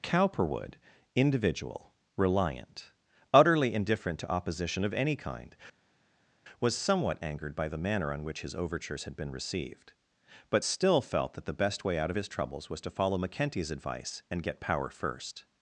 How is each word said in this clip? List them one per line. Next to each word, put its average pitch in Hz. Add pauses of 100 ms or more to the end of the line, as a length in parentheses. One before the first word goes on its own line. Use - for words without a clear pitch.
Cowperwood, 87 (400)
individual, 104 (240)
reliant, 92 (420)
utterly 147
indifferent 95
to 85
opposition 87
of 101
any 135
kind, 62 (1040)
was 120
somewhat 151
angered 76
by 80
the 78
manner 85
on 76
which 78
his -
overtures 78
had 73
been 73
received, - (560)
but 107
still 180
felt 69
that -
the 82
best 98
way 90
out 78
of 92
his 101
troubles 69
was 80
to -
follow 95
McKenty's 92
advice 64
and 87
get -
power 71
first. - (160)